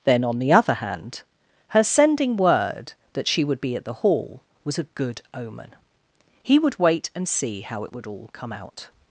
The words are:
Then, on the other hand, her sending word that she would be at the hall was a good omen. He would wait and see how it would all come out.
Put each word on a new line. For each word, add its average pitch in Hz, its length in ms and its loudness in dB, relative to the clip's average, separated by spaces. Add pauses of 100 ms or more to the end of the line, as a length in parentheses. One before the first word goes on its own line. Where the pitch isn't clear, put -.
Then, 123 180 4
on 120 160 -2
the 131 140 4
other 190 220 6
hand, 98 460 -8 (480)
her 220 140 4
sending 285 540 2
word 131 560 0 (200)
that 131 140 -4
she - 160 0
would 143 180 -2
be 123 140 -2
at 104 100 -8
the 120 80 -8
hall - 480 0 (220)
was 147 140 -4
a 147 180 -6
good 123 260 -6 (120)
omen. 117 420 -14 (680)
He 277 160 4
would 311 220 2
wait 170 360 4
and 180 120 -4
see 107 340 -4
how 107 220 -8
it - 100 -10
would 117 140 -12
all 107 260 -12
come 120 180 -12
out. - 360 -14 (240)